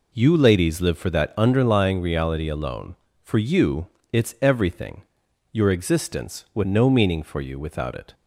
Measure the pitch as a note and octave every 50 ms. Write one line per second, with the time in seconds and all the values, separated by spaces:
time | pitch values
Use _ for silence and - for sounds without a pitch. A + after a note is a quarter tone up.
0 | _ _ _ A2+ A2+ D3 F3 D#3+ C#3 A#2 G#2+ F#2 E2+ D#2+ D#2 E2+ F2+ F2 E2 -
1 | - F#2 E2 D#2 D2+ - - - A2 B2 B2+ C3+ B2+ A#2+ G#2+ G2+ G2 F#2+ F#2+ F#2
2 | F2 E2+ E2 D#2+ D#2+ E2 D#2+ D#2 D#2+ D#2 D2 D2 D2+ C2+ A#1+ G#1+ G1+ G1+ F2 _
3 | _ _ _ _ _ - - A2 G#2+ B2 F3 F#3+ B2+ D#2 C2+ D#2 E2 _ _ _
4 | _ _ - A2+ A2+ - - _ C3+ C#3 C3+ A#2 G2+ E2+ - - - G1+ G1+ -
5 | _ _ _ _ _ _ _ _ _ _ - A2+ G#2 G2 F#2+ F2 F2+ - E3+ D#3
6 | - - - C#2+ A1+ - - - - _ _ A2 F#2+ F#2 F#2+ G#2+ B2 C3+ C3+ B2+
7 | G#2 F#2 E2+ D#2+ D#2 - - D2 C#2 C2 C2+ C#2 D2 D2+ - - B1+ B1 - G1+
8 | - - - _ _